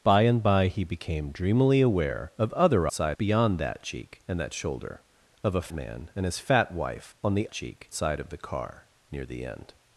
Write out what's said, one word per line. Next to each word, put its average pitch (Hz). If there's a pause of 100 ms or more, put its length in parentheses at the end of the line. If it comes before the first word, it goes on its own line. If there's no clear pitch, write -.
By 101
and 120
by 98
he 92
became 80
dreamily 127
aware 80
of 113
other 135
side 76
beyond 104
that 67
cheek -
and 87
that 73
shoulder, 58 (400)
of 95
a 87
man 65
and 95
his 87
fat 117
wife 67
on 101
the 104
cheek -
side 76
of -
the -
car - (240)
near 69
the 62
end. 50 (240)